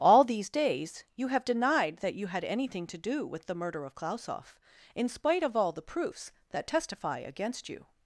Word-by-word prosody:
All 255 Hz, +6 st, +13 dB
these 215 Hz, -6 st, -2 dB
days 265 Hz, -, 0 dB
you 260 Hz, +2 st, -1 dB
have 260 Hz, -1 st, +1 dB
denied 245 Hz, -, +4 dB
that 190 Hz, -3 st, -2 dB
you 205 Hz, -, -4 dB
had 185 Hz, -2 st, -3 dB
anything 205 Hz, -6 st, -2 dB
to 180 Hz, -, -9 dB
do 240 Hz, -, -2 dB
with 160 Hz, 0 st, -9 dB
the 185 Hz, -, -3 dB
murder 170 Hz, -4 st, -4 dB
of 135 Hz, -, -12 dB
Klausoff, 215 Hz, +11 st, -6 dB, 0.4 s
in 240 Hz, -, +1 dB
spite 315 Hz, +8 st, +2 dB
of 275 Hz, -6 st, +1 dB
all 205 Hz, -6 st, +4 dB
the 160 Hz, -1 st, -11 dB
proofs 340 Hz, -, -5 dB, 0.2 s
that -, -, -4 dB
testify 320 Hz, +1 st, -1 dB
against 220 Hz, +5 st, -5 dB
you. -, -, -11 dB
220 Hz, 200 wpm, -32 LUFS, 175-265 Hz, 0.4 s, All